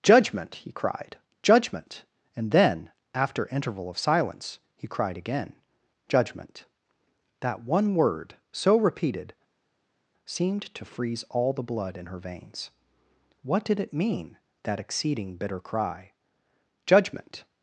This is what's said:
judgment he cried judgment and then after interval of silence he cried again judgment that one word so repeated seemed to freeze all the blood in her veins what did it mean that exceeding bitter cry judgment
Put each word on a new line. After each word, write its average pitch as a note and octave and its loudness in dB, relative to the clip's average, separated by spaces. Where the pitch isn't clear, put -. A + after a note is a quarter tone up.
judgment G3 6
he - -14
cried - -6
judgment G3+ 4
and A2+ -4
then G#2 4
after C3 -2
interval G#2 -4
of F2 -10
silence D3+ -2
he - -12
cried F#2+ -4
again A2+ -6
judgment - 0
that A#2 -4
one G3 0
word G#2 0
so G#3 4
repeated C#3 -2
seemed G3 -2
to - -12
freeze A#2 -6
all B2 0
the C3 -4
blood G2+ -6
in F2+ -12
her F2+ -10
veins F2+ -12
what F3+ -2
did G#3 0
it - -6
mean D#3 -2
that G#2 -4
exceeding G2+ -4
bitter F#2+ -6
cry F#2+ -6
judgment - 2